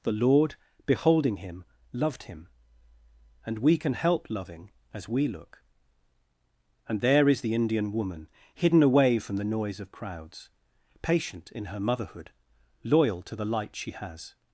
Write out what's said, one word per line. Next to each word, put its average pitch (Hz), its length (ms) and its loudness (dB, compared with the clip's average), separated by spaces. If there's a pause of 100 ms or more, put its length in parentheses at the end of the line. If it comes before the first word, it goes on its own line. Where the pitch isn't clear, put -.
"The 117 80 0
Lord 135 440 4 (300)
beholding 139 520 2
him 90 260 -12 (300)
loved 139 300 -4
him," 85 260 -14 (960)
and 113 140 -4
we 151 180 4
can 156 160 -2
help 170 360 -2
loving 92 420 -8 (220)
as 101 140 -10
we 131 200 0
look. 85 360 -12 (1200)
And 107 140 -4
there 139 280 4
is 135 120 2
the 110 140 -2
Indian 110 380 0
woman 92 380 -4 (240)
hidden 170 280 4
away 131 380 6
from 98 160 -6
the 101 80 -2
noise 104 360 -4
of 98 120 -12
crowds, 82 580 -14 (520)
patient 165 500 -2
in 104 140 -8
her 98 140 -10
motherhood, 107 520 -4 (520)
loyal 117 400 2
to - 120 -10
the 107 100 -4
light 110 300 -4
she - 160 -8
has. - 440 -14 (180)